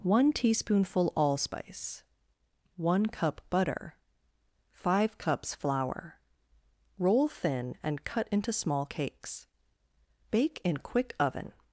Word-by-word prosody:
One 235 +11 +6
teaspoonful 200 - +2
allspice. 140 -2 -1 0.7
One 180 +4 +2
cup 165 -9 -2
butter. 185 +1 -1 0.7
Five 205 +4 +1
cups 155 -3 -1
flour. 135 -2 -3 0.8
Roll 205 +10 +5
thin 130 - -3
and 150 -2 -3
cut 225 -1 -2
into 205 +3 +1
small 145 -10 0
cakes. - - -7 0.8
Bake 285 +8 +1
in 175 -5 +1
quick 245 - -2
oven. - - -1
185 Hz, 100 wpm, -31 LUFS, 150-220 Hz, 0.8 s, One